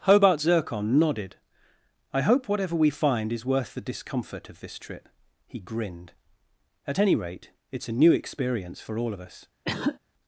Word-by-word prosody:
Hobart 195 -5 +7
Zircon 140 -8 +2
nodded. 145 - +1 0.8
"I 135 - +1
hope 240 - +3
whatever 195 -4 -1
we 155 -2 +5
find 130 -7 0
is 115 0 -4
worth 135 -2 -1
the - - -9
discomfort - - -6
of - - -17
this - - -11
trip." - - -13 0.4
He - - -10
grinned. 90 -4 -8 0.7
"At 140 - -3
any 200 -1 +5
rate, 85 +1 -5 0.2
it's - - -7
a 115 +2 -4
new 165 +3 +9
experience 120 - -3
for 110 - -7
all 115 -1 -2
of 100 - -10
us." 90 0 -16
130 Hz, 165 wpm, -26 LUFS, 110-165 Hz, 0.8 s, new